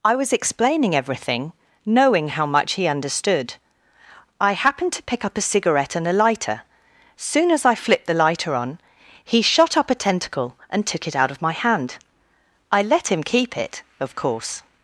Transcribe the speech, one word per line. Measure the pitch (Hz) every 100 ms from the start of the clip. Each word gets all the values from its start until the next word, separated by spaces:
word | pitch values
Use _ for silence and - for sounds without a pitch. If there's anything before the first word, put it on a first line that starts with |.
I | 214
was | 254 269
explaining | 226 - - 240 320 233
everything, | 147 131 131 - 120 147 _ _ _
knowing | 214 233 269 190 151
how | 139 147
much | 143 -
he | - 175
understood. | 143 139 - 202 170 120 - _ _ _ _ - - _ _
I | 202
happened | 196 269 285 359
to | -
pick | - 240
up | 202 -
a |
cigarette | - 208 180 147 139
and | 175 170
a |
lighter. | 190 226 220 - 107 - _ _ _ _ _
Soon | - 285 349
as | 320 254
I | 226
flipped | - 196 -
the |
lighter | 165 156 170 165 131
on, | 123 165 _ _ - -
he | - 233
shot | 208 - 330 320
up | -
a | 247
tentacle | 202 185 - - 123 - -
and | 202 208
took | - -
it | 139
out | 131
of | 139
my | 160
hand. | 160 240 208 127 - _ _ _ _ _ _ _
I | 202
let | 208 330 -
him | 170
keep | - 247 254 -
it, | 110 - _ _
of | 139 -
course. | 143 113 - - _ _